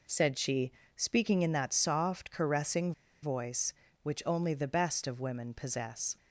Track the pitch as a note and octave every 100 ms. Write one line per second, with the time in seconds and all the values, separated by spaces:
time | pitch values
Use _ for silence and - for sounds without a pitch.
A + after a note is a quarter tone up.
0 | - - D3+ C3+ - C3+ B2+ - - -
1 | - A#3 A3 F#3+ E3 D3+ C3 - - D3+
2 | F3 F3+ - - D#3 D3 D3 E3+ F3 D#3+
3 | _ _ D3 C3 A#2+ B2 - - _ _
4 | D3 C#3+ - E3+ E3+ C#3+ C#3 E3+ F3 -
5 | - B2 C3 B2 A#2+ A#2 C3+ A#2+ A2+ A2+
6 | - - _